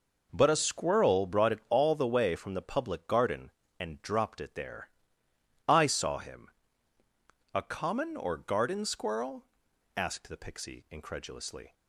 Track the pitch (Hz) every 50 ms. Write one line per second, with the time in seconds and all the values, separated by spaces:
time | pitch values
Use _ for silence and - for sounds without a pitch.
0 | _ _ _ _ _ _ - 127 139 143 156 147 - - - - - 165 196 226
1 | 202 127 95 95 98 92 90 104 107 113 110 104 _ _ 117 127 147 156 156 147
2 | 139 120 120 123 117 92 82 - - 104 92 92 - - - 143 127 110 87 82
3 | _ - 107 117 123 107 76 67 65 69 _ _ _ _ _ _ 90 82 78 -
4 | - - 104 110 110 - - - 87 - _ 80 69 64 60 110 - _ _ _
5 | _ _ _ _ _ _ _ _ _ _ _ _ _ - 147 165 156 135 - -
6 | - 73 71 - - 65 64 62 - - _ _ _ _ _ _ _ _ _ _
7 | _ _ _ _ _ _ _ _ _ _ - 98 - _ - - 156 165 202 247
8 | 311 330 311 277 - 87 82 73 - - 98 101 117 131 190 208 214 - - -
9 | - 214 214 226 240 262 269 254 _ _ _ _ _ _ _ _ _ _ _ 98
10 | 92 - - - - - 80 - - - - - - 67 65 60 _ _ 80 78
11 | - - - 71 71 - 67 62 - - - 67 57 - _ _ _